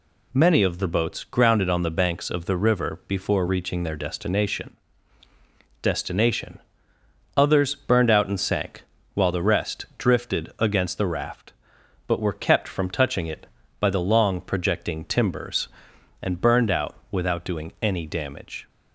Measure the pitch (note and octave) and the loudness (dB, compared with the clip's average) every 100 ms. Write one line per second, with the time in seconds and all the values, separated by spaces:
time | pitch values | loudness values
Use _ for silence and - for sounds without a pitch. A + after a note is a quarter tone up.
0 | _ _ _ B2+ E3+ D3+ F#2+ F2 F#2 E2+ | _ _ _ 2 4 4 2 0 0 0
1 | E2 - - - A#2 A2 F2+ F2 E2+ E2 | -2 -6 -6 2 4 4 2 2 0 0
2 | F2+ E2+ - F#2 F2 F2+ G#2+ F#2+ D#2 E2+ | 0 -2 -6 -6 -2 0 2 0 -2 -6
3 | - G2 - G2+ F2+ F#2+ - F2+ E2+ D#2 | -6 -4 0 0 2 -2 -2 -4 -4 -4
4 | D2 - F2 G2 G#2 - - - _ _ | -6 -6 -2 0 0 -4 -10 -16 _ _
5 | _ _ _ _ _ _ _ _ G#2 F2+ | _ _ _ _ _ _ _ _ -2 -2
6 | - F2+ A#2 A2+ - - _ _ _ _ | -2 0 0 0 -8 -18 _ _ _ _
7 | _ _ _ - C#3+ D3+ C#3 - - B2 | _ _ _ 2 4 4 2 -6 2 2
8 | A#2+ G#2+ F#2+ G2+ - E2 - - _ _ | 6 4 2 -2 -2 -2 -4 -12 _ _
9 | _ - F#2 F2 F#2 G2+ C#2+ - - - | _ 0 0 2 0 0 -2 -12 -14 -2
10 | B2 B2 - F2 D#2 - A2 G2+ F#2 - | 2 2 0 -6 -6 -2 0 0 -2 -2
11 | G2 D2+ D2 - - _ _ _ _ _ | -2 -2 -6 -12 -20 _ _ _ _ _
12 | - A#2 G#2 - - D3 - - F#2 - | -4 0 0 -2 2 2 0 -4 -4 0
13 | C3 - E2 D#2 - _ _ _ G2+ F#2 | 0 0 -6 -8 -14 _ _ _ 0 0
14 | F2+ A2+ G#2 F#2 - F#2+ F#2+ E2+ - D#2+ | 2 4 2 0 -4 -4 -2 -2 -4 -6
15 | D#2+ - G#2+ D#2+ D#2+ - - - - - | -2 0 0 -2 -6 -8 -8 -16 -20 -20
16 | _ _ F#2+ F2 A#2 B2 A2 E2 D2+ - | _ _ -6 0 2 2 2 0 -4 -10
17 | _ F#2+ F2 F2 - E2 D#2+ _ A2 F#2 | _ -2 -2 -2 -4 -6 -6 _ -2 -2
18 | D#2 E2 C#2+ C#2+ - - - _ _ | -4 -6 -6 -10 -14 -16 -16 _ _